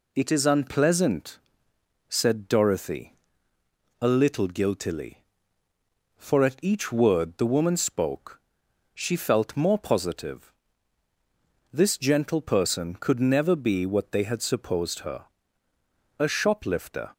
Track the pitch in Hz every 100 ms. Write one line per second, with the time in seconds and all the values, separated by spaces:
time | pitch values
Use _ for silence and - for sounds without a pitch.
0 | _ - 131 156 143 143 131 - 151 175
1 | 170 82 - - _ _ _ _ _ _
2 | _ - 120 110 98 113 104 95 - 73
3 | - _ _ _ _ _ _ _ _ _
4 | 120 127 143 - 95 90 98 98 - 80
5 | 60 - _ _ _ _ _ _ _ _
6 | _ _ - 143 135 - 185 208 - 117
7 | 117 87 82 - 117 135 165 175 - -
8 | 80 67 - - _ _ _ _ _ -
9 | - 175 - 110 110 - 170 208 - 107
10 | 87 82 78 65 _ _ _ _ _ _
11 | _ _ _ _ _ _ _ 131 202 -
12 | 131 147 147 160 - 104 87 - 85 92
13 | - 123 127 135 156 165 120 92 92 101
14 | - 101 104 117 - 113 - 87 87 -
15 | 78 62 - _ _ _ _ _ _ _
16 | _ - 151 - 208 208 - 85 - 64
17 | 57